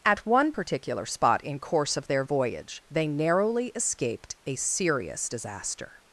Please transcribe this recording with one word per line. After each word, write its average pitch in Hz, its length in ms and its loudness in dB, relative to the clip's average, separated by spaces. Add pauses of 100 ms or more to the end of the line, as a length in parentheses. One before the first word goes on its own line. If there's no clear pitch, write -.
At 208 220 4
one 262 260 4
particular 127 560 -4
spot - 380 4
in 143 160 -6
course 151 380 0
of 135 100 -8
their 135 160 2
voyage 127 720 -2
they 156 160 0
narrowly 190 600 2
escaped - 680 -4 (100)
a 135 100 -4
serious 131 760 -2
disaster. - 760 -8 (100)